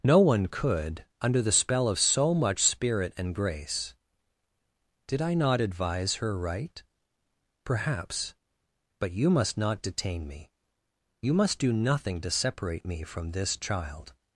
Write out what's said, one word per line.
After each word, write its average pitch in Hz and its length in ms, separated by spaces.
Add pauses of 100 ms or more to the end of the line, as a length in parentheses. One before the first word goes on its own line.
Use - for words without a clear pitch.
No 151 160
one 117 280
could, 82 580 (160)
under 123 220
the 107 80
spell 127 360
of 98 120
so 147 340
much 117 260
spirit 107 580
and 90 180
grace. 82 580 (1120)
"Did 135 160
I 170 140
not 135 260
advise 90 540
her 110 200
right?" 90 460 (840)
"Perhaps, - 680 (640)
but 95 140
you 113 180
must 135 300
not 107 240
detain 87 440
me. 73 220 (720)
You 135 140
must 196 240
do 131 120
nothing 110 500
to 90 100
separate 92 520
me 85 200
from 85 300
this 95 220
child. 80 580 (220)